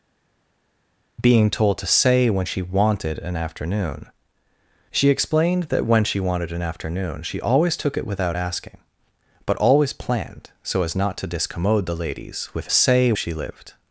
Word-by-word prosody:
Being 115 Hz, -3 st, +5 dB
told 105 Hz, -1 st, +1 dB
to -, -, -7 dB
say 125 Hz, -2 st, +5 dB
when 95 Hz, -3 st, -1 dB
she 95 Hz, -, -4 dB
wanted 95 Hz, -3 st, 0 dB
an 90 Hz, 0 st, -6 dB
afternoon, 80 Hz, 0 st, -5 dB, 0.9 s
she 140 Hz, -, +3 dB
explained 165 Hz, +5 st, +2 dB
that 140 Hz, -5 st, -1 dB
when 115 Hz, -1 st, +3 dB
she 100 Hz, -, -1 dB
wanted 90 Hz, -3 st, -3 dB
an 85 Hz, +1 st, -5 dB
afternoon 85 Hz, 0 st, -6 dB
she -, -, -5 dB
always 155 Hz, +7 st, +2 dB
took 145 Hz, -, -3 dB
it -, -, -4 dB
without 90 Hz, -4 st, -3 dB
asking, 90 Hz, 0 st, -5 dB, 0.7 s
but -, -, 0 dB
always 140 Hz, +1 st, +4 dB
planned 120 Hz, -2 st, -6 dB
so 95 Hz, -, -1 dB
as 80 Hz, -1 st, -3 dB
not 95 Hz, 0 st, -2 dB
to -, -, -5 dB
discommode 100 Hz, +1 st, -1 dB
the 85 Hz, -, -3 dB
ladies 85 Hz, -1 st, -6 dB
with -, -, -7 dB
say 125 Hz, -2 st, +5 dB
she 85 Hz, -5 st, -3 dB
lived. 80 Hz, -, -10 dB
100 Hz, 160 wpm, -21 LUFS, 85-125 Hz, 0.9 s, Being